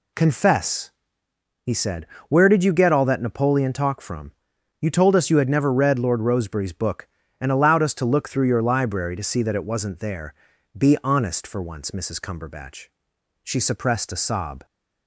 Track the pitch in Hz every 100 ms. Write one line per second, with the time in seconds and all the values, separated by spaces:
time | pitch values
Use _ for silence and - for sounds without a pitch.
0 | _ - 165 - 202 120 - - - _
1 | _ _ _ _ _ _ - 113 107 85
2 | - - _ 160 190 202 190 165 180 147
3 | 131 131 117 - 143 143 135 127 143 135
4 | - 82 71 _ _ _ _ _ 156 170
5 | 190 190 - 156 131 147 143 127 143 131
6 | 123 120 113 123 104 107 95 - 110 90
7 | - _ _ _ 131 135 147 160 156 -
8 | 123 143 - 135 131 120 113 127 123 95
9 | 87 90 101 123 110 101 85 113 104 87
10 | 107 90 76 _ _ _ _ 98 139 143
11 | 131 139 101 - - 101 85 78 71 98
12 | - 80 - 87 80 78 67 - - _
13 | _ _ _ _ - 127 - 117 131 113
14 | - 95 - 107 78 67 - _ _ _